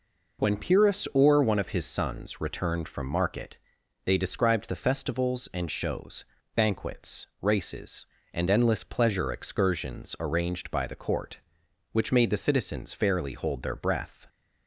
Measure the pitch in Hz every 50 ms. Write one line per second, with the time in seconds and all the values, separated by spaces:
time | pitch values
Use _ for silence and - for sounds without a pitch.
0 | _ _ _ _ _ _ _ - 107 104 104 - - - 180 196 214 208 190 -
1 | - - - 135 139 147 147 147 135 110 107 104 98 - - 90 80 - - -
2 | 85 67 58 55 53 - - - 78 73 - - - 85 85 85 80 - - -
3 | 67 67 76 90 92 82 - 71 - - - _ _ _ _ _ _ _ _ _
4 | _ - 95 90 90 - - - 120 113 113 110 - - 92 - - - - -
5 | - - 113 127 127 127 127 123 - - - 90 87 85 - - - 80 67 50
6 | 50 - - - - _ _ _ _ _ _ - 110 110 98 - - - - -
7 | - - - - - _ _ _ - 101 110 101 - - - - - - - -
8 | - _ _ _ _ _ - 85 87 85 98 117 120 117 110 - - _ - -
9 | 120 113 95 95 73 64 64 - - - - - 98 95 90 - - 65 60 55
10 | 55 - - - 82 76 76 85 85 87 90 - - - - 71 65 64 - -
11 | - - 95 71 50 - - - _ _ _ _ _ _ _ _ _ _ _ 113
12 | 110 - 127 127 120 98 104 95 - - 135 131 - - - 64 57 - - -
13 | 107 98 92 90 73 69 64 - - 80 69 64 62 65 58 - - 92 90 67
14 | 53 - - - - - _ _ _ _ _ _ _